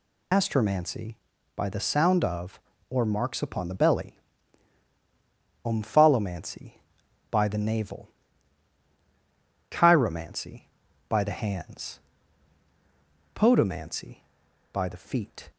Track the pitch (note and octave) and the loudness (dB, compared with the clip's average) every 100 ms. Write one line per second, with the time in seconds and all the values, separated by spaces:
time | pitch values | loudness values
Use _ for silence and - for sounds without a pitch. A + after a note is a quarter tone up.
0 | _ _ _ G3 - C#3 G#2 F#2+ E2+ - | _ _ _ 0 2 2 2 0 -4 -8
1 | G2+ A2 _ _ _ - G#2 G2 - C#3+ | -10 -12 _ _ _ -6 -4 -2 -2 2
2 | E3+ F#3 G#2 E2+ F2+ - _ _ _ C3 | 2 2 0 -2 -8 -14 _ _ _ -2
3 | A2 G#2 A#2+ - - - F2 F#2+ D#3+ F#2+ | 0 0 -2 -4 -4 -4 -6 2 2 2
4 | - _ _ _ _ _ _ _ _ _ | -4 _ _ _ _ _ _ _ _ _
5 | _ _ _ _ _ _ A#2 A2+ G#2+ D3+ | _ _ _ _ _ _ -4 -4 2 6
6 | D#3 B2 G2 F2 - - A2+ _ _ _ | 6 4 0 -6 -10 -12 -16 _ _ _
7 | _ _ _ A2 G#2+ G#2 G#2 A2+ G#2 - | _ _ _ 0 0 0 -2 -2 -4 -10
8 | - _ _ _ _ _ _ _ _ _ | -16 _ _ _ _ _ _ _ _ _
9 | _ _ _ _ _ _ _ - E3+ E3 | _ _ _ _ _ _ _ 4 6 6
10 | G#2+ E2 E2 - - - _ _ _ _ | 4 -2 -8 -12 -12 -16 _ _ _ _
11 | _ A2 G2+ F#2+ G#2+ F#2+ - - - - | _ 0 0 -4 -4 -4 -8 -14 -14 -14
12 | _ _ _ _ _ _ _ _ _ _ | _ _ _ _ _ _ _ _ _ _
13 | _ _ _ - A3+ A3+ G#2 D#2+ D#2+ - | _ _ _ 2 6 6 4 0 -6 -10
14 | - - _ _ _ _ _ G2+ F#2 F2 | -10 -18 _ _ _ _ _ -4 -4 -6
15 | - B2+ G#2 - - | -6 -6 -6 -14 -20